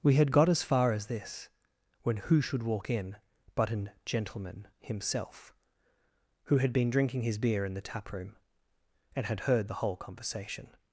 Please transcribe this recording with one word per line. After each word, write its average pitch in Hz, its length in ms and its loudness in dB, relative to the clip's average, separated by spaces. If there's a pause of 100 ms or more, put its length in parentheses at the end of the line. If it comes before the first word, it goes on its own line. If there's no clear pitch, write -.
We 143 120 6
had 143 160 4
got 151 180 6
as 170 140 2
far 127 280 2
as 107 160 -4
this - 420 -10 (520)
when 117 160 0
who 151 240 4
should 123 220 -2
walk 113 260 -2
in 101 280 -4 (360)
but 110 160 2
an 104 220 -2 (140)
gentleman 101 640 -6 (120)
himself, - 760 -6 (920)
who 143 120 4
had 127 160 2
been 123 160 2
drinking 131 320 0
his 117 160 -2
beer 107 280 2
in 95 100 -4
the 95 60 -6
tap - 300 -10
room 98 240 -8 (800)
and 110 120 -2
had 113 140 -4
heard 113 260 2
the 107 100 -8
whole 98 220 -2
conversation. - 720 -10 (240)